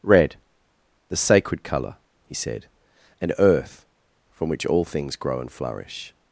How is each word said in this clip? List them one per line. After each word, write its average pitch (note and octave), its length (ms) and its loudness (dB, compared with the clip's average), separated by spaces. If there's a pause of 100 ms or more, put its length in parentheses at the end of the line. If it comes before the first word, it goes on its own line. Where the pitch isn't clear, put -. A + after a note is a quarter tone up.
Red, F#2 340 4 (720)
the E2+ 60 -6
sacred - 460 2
colour!" B1+ 360 -8 (260)
he - 100 -20
said;" - 380 -10 (520)
and E2+ 180 -4
earth, F2 480 2 (420)
from - 180 -6
which D#2+ 160 -4
all E2 200 0
things C#2+ 320 -8
grow B1+ 240 -6
and B1 120 -12
flourish. - 640 -12 (180)